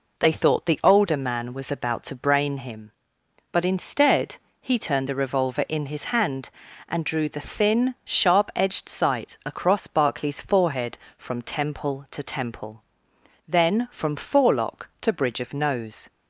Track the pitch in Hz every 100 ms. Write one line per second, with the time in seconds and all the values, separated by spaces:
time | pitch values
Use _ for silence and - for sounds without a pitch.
0 | _ _ 165 - 151 131 - 160 185 202
1 | 202 147 131 120 120 127 135 135 123 120
2 | - 131 143 143 147 139 123 110 107 _
3 | _ _ _ _ _ 170 180 185 - -
4 | 285 151 - - _ _ - 247 - 139
5 | 135 135 135 135 131 123 - 156 139 147
6 | - 240 180 135 - - - - - -
7 | 156 160 151 147 - - 208 226 254 -
8 | - - 185 185 208 - 190 - - -
9 | 151 123 - - - - 175 196 - -
10 | 147 - 147 - - 196 175 131 120 -
11 | - _ - 123 - - 147 143 147 135
12 | 143 - 139 - 120 113 107 110 _ _
13 | _ _ _ _ - 175 165 214 240 -
14 | 156 147 - 285 247 131 113 _ - _
15 | - 180 131 - 123 143 147 127 110 -
16 | - _